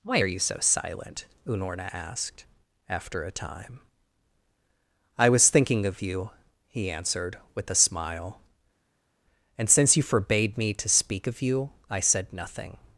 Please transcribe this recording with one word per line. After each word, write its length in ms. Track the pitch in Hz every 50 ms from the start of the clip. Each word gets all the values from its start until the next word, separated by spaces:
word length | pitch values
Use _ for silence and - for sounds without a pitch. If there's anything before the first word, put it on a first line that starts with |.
| _
"Why 180 | 208 254 165
are 60 | 101
you 140 | 95 90 95
so 200 | - - - -
silent?" 640 | - - - - - 85 85 - - - - - - - _ _ _
Unorna 480 | - 113 95 95 92 90 90 90 92 -
asked, 520 | 87 82 85 117 - - - - - - _ _ _ _ _ _ _ _
after 360 | - 92 85 - - - 90 78
a 100 | 92 -
time. 480 | - - - - 85 90 - 123 135 _ _ _ _ _ _ _ _ _ _ _ _ _ _ _ _ _ _ _ _ _ _ _ _ _ _ _
"I 100 | - 120
was 220 | 123 123 120 - -
thinking 360 | - 151 131 - 127 107 101
of 160 | 98 92 -
you," 280 | 101 95 90 92 95 110 - - _ _ _ _ _
he 220 | _ _ 123 101 95
answered, 480 | 80 80 87 - - 90 87 90 - - - _ _
with 160 | 110 101 -
a 160 | 92 - -
smile. 560 | - 92 82 82 82 82 82 85 95 113 - _ _ _ _ _ _ _ _ _ _ _ _ _ _ _ _ _ _ _ _ _ _ _ -
"And 100 | 113 -
since 280 | - 151 143 139 -
you 80 | 151 139
forbade 520 | - - 110 98 - 110 107 110 107 104
me 160 | 120 110 107
to 160 | 104 - - 107
speak 380 | - - - - 104 92 -
of 160 | 127 117 -
you, 300 | 135 127 127 135 135 139 - _ _ _
I 80 | 104 95
said 340 | - - - 98 95 -
nothing." 460 | - 90 82 - - - 98 90 - - - - _